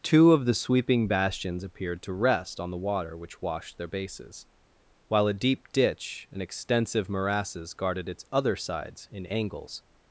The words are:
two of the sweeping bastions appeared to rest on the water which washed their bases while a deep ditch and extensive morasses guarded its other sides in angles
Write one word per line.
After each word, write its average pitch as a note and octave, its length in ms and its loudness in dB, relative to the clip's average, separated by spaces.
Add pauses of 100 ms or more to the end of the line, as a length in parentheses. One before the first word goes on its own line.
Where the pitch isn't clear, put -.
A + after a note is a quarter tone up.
two E3 300 8
of C#3 120 4
the A#2+ 80 4
sweeping B2 540 2
bastions F#2+ 560 -2
appeared F2 400 -8
to F#2+ 100 -8
rest G2+ 460 0
on F2+ 120 -6
the F2 60 -6
water F2+ 380 -4
which E2+ 260 -14
washed D#2+ 360 -6
their F2 100 -8
bases - 600 -10 (640)
while G#2 180 4
a G#2 60 2
deep B2+ 400 0
ditch - 580 0
and G2 100 -8
extensive A2+ 680 0
morasses G2 640 -2
guarded F#2 340 -4
its F2+ 240 -10
other C3 240 0
sides - 560 -8
in G2 140 -10
angles F#2 580 -6 (280)